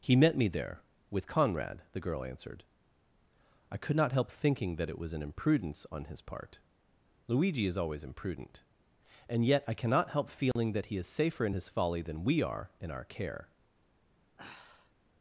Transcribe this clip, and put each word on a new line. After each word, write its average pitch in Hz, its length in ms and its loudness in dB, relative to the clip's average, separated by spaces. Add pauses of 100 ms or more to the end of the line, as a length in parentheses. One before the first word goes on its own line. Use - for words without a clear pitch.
"He 127 140 6
met 156 200 8
me 127 120 4
there, 69 340 -4 (300)
with 98 160 -2
Conrad," 85 640 0
the - 80 -6
girl 80 240 -4
answered. - 420 -10 (1040)
"I - 80 -8
could - 180 -2
not 151 160 4
help 127 200 0
thinking 101 460 0
that 80 120 0
it - 80 -6
was 82 160 -6
an 78 80 -4
imprudence 80 720 -2
on 73 140 -6
his 73 180 -14
part." - 360 -12 (680)
"Luigi 131 400 2
is 90 100 0
always 78 260 -2
imprudent; 71 600 -8 (640)
and 117 160 2
yet 139 220 4
I 110 80 -2
cannot - 340 2
help - 220 -2
feeling 120 400 0
that 101 160 -2
he 101 100 -4
is 90 80 -4
safer 156 400 0
in 98 80 0
his 95 180 -2
folly 87 320 0
than 78 220 -6
we 143 180 4
are 57 380 -4
in 80 140 -6
our 62 100 -8
care. - 480 -8 (1700)